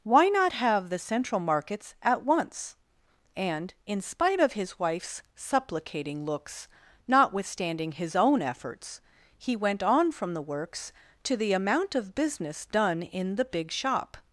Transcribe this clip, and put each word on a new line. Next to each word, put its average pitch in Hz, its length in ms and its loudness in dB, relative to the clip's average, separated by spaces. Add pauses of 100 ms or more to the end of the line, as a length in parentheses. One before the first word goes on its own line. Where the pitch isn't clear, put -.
Why 277 260 8
not 381 240 4
have 214 360 2
the 180 80 -2
central 226 420 -2
markets 170 600 -2
at 240 220 2
once? - 520 0 (600)
And, 175 380 -4 (120)
in 202 160 -4
spite 370 380 0
of 285 140 4
his 196 260 -6
wife's 170 440 -4 (120)
supplicating 147 880 -4
looks, - 440 -8 (360)
notwithstanding 180 840 0
his 165 240 -6
own 233 260 6
efforts, - 600 -8 (360)
he 240 200 -2
went 202 260 0
on 294 300 4
from 180 200 -4
the 160 80 -4
works 147 520 -6 (300)
to 269 120 0
the 214 160 0
amount 202 440 0
of 196 200 -4
business 269 500 -4
done 180 380 0
in 185 320 -4
the 240 80 0
big 165 280 -4
shop. - 460 -4 (160)